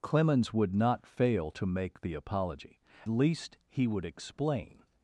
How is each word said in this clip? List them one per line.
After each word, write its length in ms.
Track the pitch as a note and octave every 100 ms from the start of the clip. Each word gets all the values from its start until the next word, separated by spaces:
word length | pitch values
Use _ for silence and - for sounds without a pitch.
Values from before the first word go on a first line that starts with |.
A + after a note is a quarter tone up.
Clemens 520 | - D3+ D#3+ C#3 A2
would 220 | A2 G#2
not 300 | G2 A#2+ A#2+
fail 460 | - - B2 G#2+ D#2
to 140 | -
make 360 | F#2+ F#2 F#2 -
the 120 | F#2
apology 680 | D#2 - G2+ F2+ D2 - _ _ - G#2+
least 480 | A2+ D3 E3 - - _
he 200 | - B2
would 180 | G#2
explain. 760 | E2+ - - - D3 C3 - - _ _